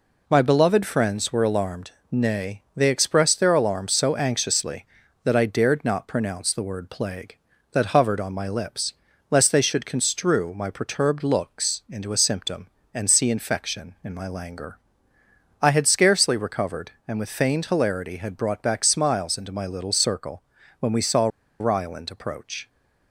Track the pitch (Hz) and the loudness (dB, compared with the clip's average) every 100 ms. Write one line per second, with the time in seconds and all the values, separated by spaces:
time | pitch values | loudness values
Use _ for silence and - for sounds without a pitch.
0 | _ _ _ 147 131 143 165 208 196 139 | _ _ _ 4 6 6 6 4 0 0
1 | 110 104 - 117 113 104 95 90 92 _ | 0 0 -2 0 2 2 -2 -6 -14 _
2 | _ 123 117 104 95 101 _ - 139 127 | _ 0 0 0 -6 -10 _ 0 0 2
3 | - 160 160 - 185 165 110 95 98 - | 2 4 4 2 4 4 2 -2 -2 0
4 | 131 151 139 120 - - - - _ _ | 0 0 -2 -2 -2 -2 -4 -10 _ _
5 | _ _ - 120 117 113 117 147 131 98 | _ _ 2 2 2 2 2 2 0 -2
6 | - 120 104 90 - - 98 92 90 - | -2 -4 -4 -4 -4 -4 -6 -8 -10 -6
7 | 101 92 - - _ _ _ 135 107 147 | -6 -6 -14 -20 _ _ _ -2 4 4
8 | 117 104 95 95 98 107 95 - - _ | 4 0 -4 -6 -4 -6 -6 -8 -8 _
9 | _ _ _ 139 - 147 135 139 - 135 | _ _ _ 4 6 4 2 -2 -4 -2
10 | - - 180 139 85 98 98 - - - | -2 -2 0 0 -2 -6 -8 -6 -8 0
11 | 143 147 143 117 85 - - - - 127 | 0 0 0 0 0 -6 -4 -4 -10 -10
12 | 101 104 - 98 - 87 90 _ _ 120 | -4 0 0 0 -4 -8 -12 _ _ -6
13 | 104 - 123 113 - - - - 87 92 | 2 2 2 -2 -2 -4 -4 -10 -12 -16
14 | 104 87 92 92 87 87 73 - _ _ | -12 -10 -8 -8 -10 -12 -14 -14 _ _
15 | _ _ _ _ _ _ 147 147 143 - | _ _ _ _ _ _ 4 4 2 4
16 | 185 196 - 120 104 - 95 85 - _ | 4 6 2 0 -4 -4 -4 -6 -10 _
17 | - 110 107 - 131 151 165 170 110 92 | -8 -6 -6 0 0 0 -2 0 2 0
18 | 87 90 107 90 110 101 117 110 - - | -6 -8 -10 -4 -4 -2 -2 0 0 2
19 | 151 104 85 - 98 98 92 92 92 98 | 0 0 -2 -6 -6 -8 -6 -6 -4 0
20 | - 95 - - _ _ - _ 120 113 | 0 -2 -8 -14 _ _ -20 _ -2 0
21 | - 127 113 _ _ _ 113 101 87 80 | 0 2 0 _ _ _ 0 0 -4 -12
22 | 85 95 - 73 - - - _ _ _ | -14 -10 -10 -10 -12 -14 -14 _ _ _
23 | _ | _